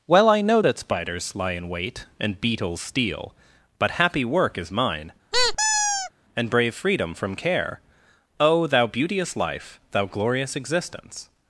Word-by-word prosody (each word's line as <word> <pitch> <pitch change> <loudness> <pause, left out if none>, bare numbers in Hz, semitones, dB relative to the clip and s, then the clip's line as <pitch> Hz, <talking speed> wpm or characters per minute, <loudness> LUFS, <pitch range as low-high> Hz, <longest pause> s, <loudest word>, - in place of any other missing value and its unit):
"Well 190 +7 +8
I 210 -1 +6
know 220 +1 +4
that - - +2
spiders 85 +2 -4
lie 95 -1 -2
in 85 0 -7
wait 90 0 -6
and 105 -3 -3
beetles 110 -8 -2
steal, - - -3 0.4
but - - 0
happy 175 -6 +3
work 175 +10 +1
is - - -7
mine, - - -2 1.2
and 115 -1 -1
brave 120 -2 +3
freedom 185 - -1
from 95 +1 -6
care. - - -2 0.6
Oh, 165 +2 +5
thou 120 -6 +4
beauteous 175 - -2
life, - - -5
thou 100 0 +1
glorious 125 +8 -2
existence!" 165 +6 -5
120 Hz, 145 wpm, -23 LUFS, -, 1.2 s, Well